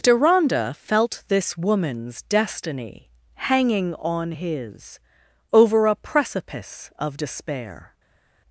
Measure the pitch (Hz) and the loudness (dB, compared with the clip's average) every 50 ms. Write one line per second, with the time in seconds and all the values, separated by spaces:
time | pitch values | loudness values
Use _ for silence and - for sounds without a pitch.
0 | - 254 240 233 269 320 359 370 339 254 170 123 110 117 143 - _ - 214 214 | 6 4 4 6 6 4 4 4 4 2 2 0 -2 -2 -6 -10 _ 0 2 2
1 | 233 240 - - - - 196 196 180 - - 165 170 202 214 202 175 147 123 117 | 2 0 -4 -12 -4 0 0 0 0 -2 -8 -4 0 0 2 2 0 -2 -4 -6
2 | 117 120 117 - - _ 208 208 220 196 - - - 170 143 131 120 101 - - | -8 -10 -12 -14 -6 _ 0 0 0 0 -6 -10 -8 -8 -8 -6 -8 -10 -14 -18
3 | - _ _ _ _ _ _ - - - 262 262 262 240 220 202 185 175 165 - | -20 _ _ _ _ _ _ -10 -2 0 0 2 2 2 2 0 0 -2 -4 -4
4 | - 170 170 165 165 165 165 143 180 175 156 139 120 107 - - - - - - | -4 -4 -2 -2 -4 -6 -6 -6 -6 -4 -4 -4 -6 -10 -12 -16 -20 -20 -20 -20
5 | _ _ _ _ _ _ _ _ _ _ - 220 233 214 220 220 214 214 208 _ | _ _ _ _ _ _ _ _ _ _ 6 6 8 8 6 2 2 2 0 _
6 | - - - 294 277 - - 190 - - - 120 98 - - - - - _ - | -6 0 0 0 0 0 -6 -8 -8 -6 -12 -12 -12 -12 -18 -20 -20 -20 _ -6
7 | 143 151 143 143 151 - - - - - 143 131 117 104 85 67 - - _ _ | -6 -6 -4 -6 -8 -8 -8 -10 -8 -8 -8 -8 -8 -10 -12 -14 -18 -20 _ _
8 | _ _ _ _ _ _ _ _ _ _ | _ _ _ _ _ _ _ _ _ _